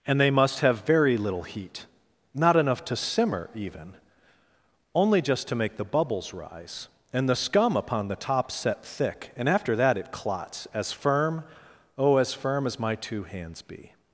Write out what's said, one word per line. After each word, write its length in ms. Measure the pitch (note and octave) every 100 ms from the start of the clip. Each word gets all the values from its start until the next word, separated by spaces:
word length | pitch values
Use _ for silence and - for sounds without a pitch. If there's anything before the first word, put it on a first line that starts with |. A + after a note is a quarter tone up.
And 140 | - C#3
they 120 | C#3
must 280 | C#3 C3+ -
have 260 | C3+ A2+
very 320 | - D#3+ C#3 A#2
little 260 | G#2 F#2
heat, 420 | E2+ G#2+ F#2 - - _ _ _ _
not 220 | C#3 E3 E3
enough 280 | C#3+ B2 -
to 100 | -
simmer 540 | - - A3+ G2 E2+
even; 420 | A2 G2 E2 E2 - _ _ _ _ _ _ _ _ _ E3+
only 260 | G#3 G3+
just 260 | C#3 B2+ -
to 80 | A#2+
make 200 | G#2+ -
the 80 |
bubbles 500 | G2+ D3 D#3 G2+ -
rise, 540 | F#2 D#2+ E2+ F2+ - - _ _
and 160 | B2+ C3
the 80 | B2
scum 400 | - G3+ A#3 B2+
upon 320 | - A2+ G2+
the 80 | G2
top 340 | - C3 -
set 320 | - A#2+ G#2
thick; 480 | - - B2+ - - -
and 120 | B2
after 280 | G3 - A2+
that, 220 | C3 G#2+
it 140 | -
clots 560 | - G#2 F#2 - - -
as 180 | G#2+ G2+
firm 520 | - C#3+ C#3+ D#3 D#3+ D#3 - - - _ -
oh, 180 | C#3 C3+
as 180 | B2+
firm 320 | - C3+ C#3 C3
as 140 | -
my 160 | A2+ G#2+
two 280 | - G#2+
hands 380 | F#2+ F#2+ E2 E2+
be.' 300 | - - D2+ _ _